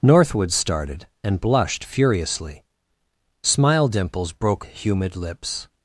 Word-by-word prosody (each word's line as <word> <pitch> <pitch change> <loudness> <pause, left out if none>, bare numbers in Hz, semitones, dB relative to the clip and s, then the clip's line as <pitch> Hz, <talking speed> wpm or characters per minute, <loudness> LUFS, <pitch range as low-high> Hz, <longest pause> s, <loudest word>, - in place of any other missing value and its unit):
Northwood 130 - +6
started 75 -4 -1 0.2
and 100 -2 -1
blushed 120 +6 +1
furiously. 85 - -1 0.8
Smile 145 0 +5
dimples 90 -5 -3
broke 100 +1 -2
humid 95 -3 -4
lips. 85 -1 -7
95 Hz, 105 wpm, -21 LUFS, 85-130 Hz, 0.8 s, Northwood